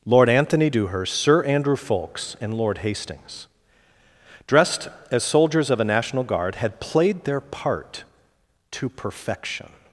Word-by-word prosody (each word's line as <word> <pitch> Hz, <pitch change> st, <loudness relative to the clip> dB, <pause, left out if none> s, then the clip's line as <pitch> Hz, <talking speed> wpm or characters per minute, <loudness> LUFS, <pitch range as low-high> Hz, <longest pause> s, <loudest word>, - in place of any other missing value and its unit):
Lord 125 Hz, +2 st, +7 dB
Anthony 155 Hz, +5 st, +4 dB
Dewhurst, 100 Hz, -8 st, -2 dB
Sir 155 Hz, +4 st, +5 dB
Andrew 140 Hz, 0 st, +1 dB
Ffoulkes, -, -, -5 dB
and 110 Hz, +1 st, -6 dB
Lord 110 Hz, -3 st, -2 dB
Hastings, 105 Hz, -2 st, -8 dB, 1.0 s
dressed -, -, +4 dB, 0.2 s
as 120 Hz, -2 st, +1 dB
soldiers 155 Hz, -2 st, +3 dB
of 120 Hz, -3 st, +2 dB
a -, -, +2 dB
National 115 Hz, +4 st, 0 dB
Guard, 95 Hz, -6 st, -3 dB
had 115 Hz, 0 st, -4 dB
played 175 Hz, +4 st, +1 dB
their 140 Hz, -1 st, -2 dB
part 140 Hz, -, -6 dB, 0.7 s
to -, -, -5 dB
perfection. -, -, -8 dB
125 Hz, 135 wpm, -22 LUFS, 110-145 Hz, 1.0 s, Lord